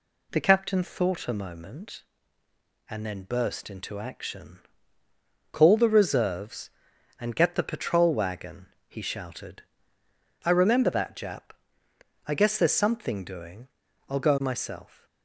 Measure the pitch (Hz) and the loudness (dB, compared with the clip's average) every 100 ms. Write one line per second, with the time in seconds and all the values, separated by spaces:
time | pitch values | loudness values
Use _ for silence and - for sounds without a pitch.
0 | _ _ _ 156 - 190 - 185 175 - | _ _ _ 0 4 4 4 -2 -2 0
1 | 185 180 - 107 95 85 90 131 220 - | 0 0 -4 -4 -6 -8 -12 -12 -12 -16
2 | _ _ _ _ _ _ _ _ _ 110 | _ _ _ _ _ _ _ _ _ -6
3 | 110 101 95 123 113 - - 98 - 104 | -4 -6 -4 -2 -2 -4 -10 -12 -8 -8
4 | 117 120 - 92 87 90 _ _ _ _ | -8 -8 -10 -10 -14 -20 _ _ _ _
5 | _ _ _ _ _ - 160 208 226 214 | _ _ _ _ _ 6 8 8 6 6
6 | 180 131 104 90 107 - - _ _ _ | 4 2 2 -2 -8 -12 -16 _ _ _
7 | _ _ 120 117 170 - - 151 - 170 | _ _ -6 0 0 0 -4 -6 0 4
8 | 175 123 95 92 85 85 90 _ _ 113 | 4 2 -2 -4 -10 -14 -20 _ _ -10
9 | - 104 87 - 92 95 _ _ _ _ | -8 -8 -10 -12 -14 -16 _ _ _ _
10 | _ _ _ _ 170 180 190 254 214 117 | _ _ _ _ 2 4 4 4 2 0
11 | 92 - 95 90 _ - _ _ _ _ | -4 -8 -10 -10 _ -20 _ _ _ _
12 | _ _ - 147 208 - 165 - 214 233 | _ _ -6 0 0 4 2 4 0 0
13 | - 104 92 92 85 98 127 _ _ _ | -4 -4 -6 -10 -10 -14 -18 _ _ _
14 | _ 139 151 139 135 123 - 87 - _ | _ 0 2 2 -2 -4 -6 -10 -12 _
15 | _ _ | _ _